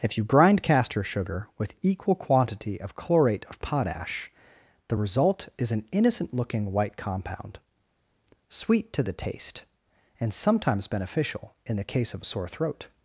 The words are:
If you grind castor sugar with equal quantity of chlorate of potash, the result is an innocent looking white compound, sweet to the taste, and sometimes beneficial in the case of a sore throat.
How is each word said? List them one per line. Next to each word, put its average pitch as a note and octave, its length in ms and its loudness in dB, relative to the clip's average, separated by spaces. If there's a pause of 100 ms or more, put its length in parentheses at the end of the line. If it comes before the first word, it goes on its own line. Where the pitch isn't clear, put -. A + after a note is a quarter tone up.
If - 160 0
you A2+ 60 2
grind E3 400 8
castor B2 400 2
sugar F#2 440 -4 (120)
with - 240 -4
equal F#3 320 2
quantity A2+ 680 0
of G2 140 -10
chlorate D3 500 2
of - 140 -18
potash, - 720 -4 (560)
the A2+ 100 0
result C3+ 640 0
is A#2 140 -2
an G#2+ 200 -2
innocent A3 420 0
looking A2 380 -2
white G2+ 240 0
compound, F#2+ 640 -6 (880)
sweet - 460 0
to C3+ 100 0
the F#2 80 -2
taste, - 520 -8 (580)
and A2+ 140 -2
sometimes F3 520 2
beneficial - 680 -4 (100)
in A2 120 -2
the G2 80 -4
case - 280 0
of F#2 100 -8
a - 40 -6
sore F2+ 240 -4
throat. - 400 -6 (160)